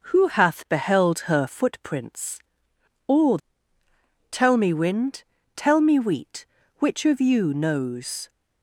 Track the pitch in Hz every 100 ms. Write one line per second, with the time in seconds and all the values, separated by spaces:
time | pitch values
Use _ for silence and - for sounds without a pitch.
0 | - 359 381 - 180 - - 156 - 196
1 | 175 165 - 151 135 - 254 - - 143
2 | 117 - - - _ _ _ _ _ _
3 | - 285 302 180 _ _ _ _ _ _
4 | _ _ _ - 254 247 190 156 170 208
5 | 262 - _ _ _ - 294 311 311 285
6 | 220 139 - - - _ _ _ 285 -
7 | 311 277 262 247 170 143 160 147 127 123
8 | 123 - - _ _ _